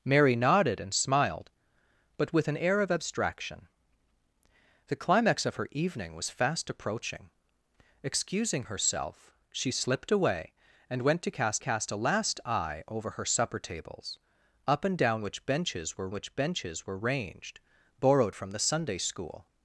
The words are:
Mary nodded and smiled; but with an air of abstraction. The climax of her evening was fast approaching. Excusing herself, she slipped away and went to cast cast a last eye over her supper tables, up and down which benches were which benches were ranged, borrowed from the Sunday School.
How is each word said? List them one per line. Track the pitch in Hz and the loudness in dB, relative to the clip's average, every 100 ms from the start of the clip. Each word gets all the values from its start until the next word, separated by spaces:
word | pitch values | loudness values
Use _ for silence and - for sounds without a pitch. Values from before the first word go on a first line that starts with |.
Mary | 127 143 143 | 4 6 6
nodded | 120 127 190 156 92 | 6 4 4 4 0
and | 95 | -2
smiled; | - - 139 110 82 - _ _ _ _ _ _ - | -2 2 2 2 -2 -12 _ _ _ _ _ _ -4
but | 151 | 2
with | 160 151 | 2 2
an | 147 | 0
air | 170 202 | 0 2
of | 190 | 2
abstraction. | 170 - - 90 - - - 90 _ _ _ _ _ _ _ _ _ _ _ - | 0 -2 0 -2 -2 -10 -10 -18 _ _ _ _ _ _ _ _ _ _ _ -8
The | |
climax | 139 - 196 220 147 | -4 4 4 6 2
of | 127 | 0
her | - 110 | -2 -6
evening | 143 180 123 85 | -2 -2 -4 -8
was | 80 - | -6 -8
fast | - 123 160 - | 0 0 0 -6
approaching. | - 110 113 - - 92 _ _ _ _ _ - _ | -6 -4 -4 -6 -10 -16 _ _ _ _ _ -20 _
Excusing | 143 - - 190 226 151 | -4 -4 -2 -2 0 -2
herself, | - 98 - 78 73 - - _ _ | -4 0 0 0 -4 -8 -20 _ _
she | - 135 | -4 -2
slipped | - - 127 - | 0 0 -2 0
away | 208 156 87 78 _ _ _ _ | 2 2 0 -6 _ _ _ _
and | 127 | 0
went | 127 170 | 2 2
to | - | -2
cast | - 113 - | -2 0 0
cast | 139 110 - | -2 -2 -2
a | 104 | -2
last | 123 202 208 - | 0 0 -2 -4
eye | - 110 80 76 - | -2 -2 -2 -6 -6
over | 110 104 | -6 -6
her | - | -6
supper | 101 - 117 113 | -2 0 0 -2
tables, | - 85 - - - - _ _ _ _ - | -6 -10 -10 -14 -14 -16 _ _ _ _ 0
up | 143 | 2
and | 196 180 | 2 2
down | 127 113 | 2 2
which | 101 - - | -4 -6 -2
benches | 139 175 92 80 - | -2 -2 -4 -8 -6
were | 95 | -6
which | 101 - - | -6 -6 -2
benches | 147 180 90 80 | -2 -2 -6 -8
were | - 95 | -8 -4
ranged, | 117 139 95 - - - _ _ _ _ | -2 -2 -4 -12 -16 -18 _ _ _ _
borrowed | 131 139 107 | 6 6 4
from | - 95 | 0 -8
the | 104 | -2
Sunday | - 156 151 90 | 0 0 -2 -2
School. | - - 82 - _ _ | -4 -6 -10 -10 _ _